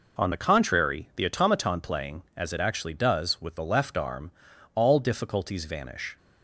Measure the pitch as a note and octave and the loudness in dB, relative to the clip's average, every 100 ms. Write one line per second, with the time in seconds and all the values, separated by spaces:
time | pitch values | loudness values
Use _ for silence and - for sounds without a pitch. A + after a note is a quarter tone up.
0 | _ - F#2+ E2 - G#3+ - F2 D2+ C#2+ | _ -2 0 0 4 4 6 4 2 -2
1 | - - F2+ - F#3+ G#3 - F2 - D2+ | -8 -2 -2 2 4 4 2 -2 -2 -4
2 | C#2 D#2+ - - E2+ E2 G2+ - E2 D#2+ | -4 -10 -14 -8 -6 -2 -2 -2 -8 0
3 | B2 E2+ F2 - E2 E2 E2 A#2 C#3 F2 | 2 2 0 -4 -4 -6 0 0 2 -4
4 | C2+ B1+ E2 _ - - - - A#2+ D3 | -4 -8 -12 _ -20 -20 -8 0 4 4
5 | B2+ A2+ A2+ G2+ - F#2+ D#2 D#2 B1+ - | 2 -2 -2 -2 -2 -6 -6 -8 -8 -10
6 | - - _ _ | -10 -12 _ _